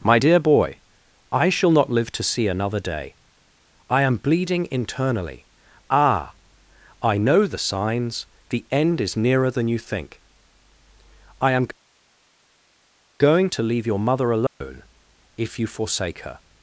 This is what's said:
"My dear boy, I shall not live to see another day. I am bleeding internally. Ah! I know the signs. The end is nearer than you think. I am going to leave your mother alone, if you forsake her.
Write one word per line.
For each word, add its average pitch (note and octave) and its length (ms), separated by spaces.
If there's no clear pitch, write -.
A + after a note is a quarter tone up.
"My A2+ 140
dear D3+ 240
boy, C3 380
I C#3 160
shall F3+ 240
not D3 180
live A#2 220
to - 100
see - 240
another G2 320
day. D2+ 360
I C3+ 140
am C3 140
bleeding F3 540
internally. A2+ 760
Ah! B2+ 420
I G#2+ 160
know D#3 280
the A2 120
signs. A2 680
The A#2+ 220
end D3+ 300
is G2+ 160
nearer C3 340
than A#2+ 160
you A#2 100
think. - 440
I C3 120
am B2+ 140
going E3+ 320
to - 120
leave A2+ 240
your G#2 120
mother B2 320
alone, A2 520
if A2+ 220
you A2+ 80
forsake G2+ 540
her. - 180